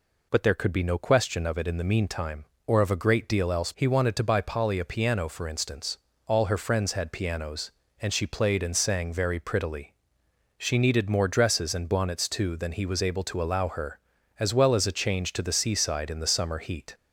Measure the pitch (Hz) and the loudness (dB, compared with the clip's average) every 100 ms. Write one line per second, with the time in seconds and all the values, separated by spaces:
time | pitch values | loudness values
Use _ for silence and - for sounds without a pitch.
0 | _ _ _ 120 110 95 98 90 87 87 | _ _ _ 2 4 2 0 0 0 -2
1 | - 131 - 87 82 80 85 85 90 110 | 4 4 4 -2 -2 -2 -2 -2 2 2
2 | 101 - 80 78 - _ - 110 98 92 | 0 -4 -6 -8 -16 _ 2 2 4 2
3 | 110 113 - 104 87 87 85 - 131 131 | 2 2 2 0 2 0 -2 -2 2 2
4 | 127 107 113 107 - 113 110 95 85 - | 2 0 2 2 0 -2 0 0 -2 -2
5 | 117 110 80 - 82 78 - 69 - - | 0 0 -2 -6 -8 -6 -8 -8 -10 -10
6 | _ _ - 113 98 101 - 113 98 98 | _ _ 0 2 2 0 0 0 0 -2
7 | 82 - 90 82 76 76 - _ _ _ | -6 -4 -4 -4 -6 -8 -10 _ _ _
8 | 104 - 101 - 107 98 87 85 - 95 | -4 -2 -4 0 0 2 0 0 0 0
9 | 85 85 90 85 - 101 87 76 - _ | -2 -2 -2 -2 -2 -2 -2 -6 -12 _
10 | _ _ _ _ _ _ - 120 127 120 | _ _ _ _ _ _ 0 4 4 4
11 | 101 104 95 120 117 - 82 90 82 95 | 2 2 2 4 4 2 -2 -4 0 0
12 | 92 85 - - 95 82 87 85 95 90 | 0 -2 -4 -2 -2 -2 -4 -4 -2 0
13 | 92 90 92 90 82 92 92 - 73 - | 0 -2 -4 -4 0 0 -2 -4 -8 -10
14 | _ _ _ - 107 120 135 113 95 - | _ _ _ -4 0 4 6 4 2 0
15 | - 92 90 - 90 - 117 101 - 76 | 0 0 -2 -4 -2 0 0 0 0 -2
16 | 76 80 80 - 85 80 - 82 - - | -4 -4 0 0 -2 -4 -6 -8 -10 -20
17 | _ | _